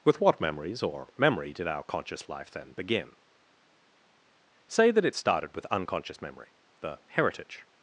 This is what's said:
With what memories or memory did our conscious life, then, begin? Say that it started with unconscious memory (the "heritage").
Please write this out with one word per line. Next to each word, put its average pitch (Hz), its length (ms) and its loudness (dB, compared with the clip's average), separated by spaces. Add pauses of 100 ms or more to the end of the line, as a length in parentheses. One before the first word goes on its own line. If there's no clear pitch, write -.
With 151 160 4
what 196 220 6
memories 80 400 -2
or 71 340 -4
memory 90 380 2
did 87 140 -4
our 73 160 -4
conscious - 440 -6
life, 69 220 -10
then, - 240 -14
begin? 92 380 -2 (1600)
Say 226 220 6
that 214 160 4
it 135 100 0
started 80 400 0
with - 120 -8
unconscious 92 540 -4
memory 67 280 -12 (320)
(the 76 260 -8
"heritage"). - 580 -2 (180)